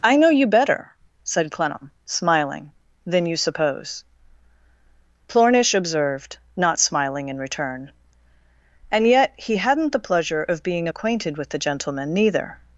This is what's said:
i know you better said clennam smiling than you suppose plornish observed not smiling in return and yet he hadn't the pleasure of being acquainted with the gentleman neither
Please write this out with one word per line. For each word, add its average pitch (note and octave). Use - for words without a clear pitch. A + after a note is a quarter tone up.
i A#3+
know D#4
you C#4
better A3
said D#3+
clennam D3
smiling D3
than F3
you E3
suppose -
plornish A#3+
observed D3+
not E3+
smiling C#3
in C3+
return C3+
and A3
yet B3+
he A3
hadn't C#4
the C4+
pleasure E3+
of D#3+
being E3+
acquainted F#3
with D3
the D3
gentleman C#3+
neither G3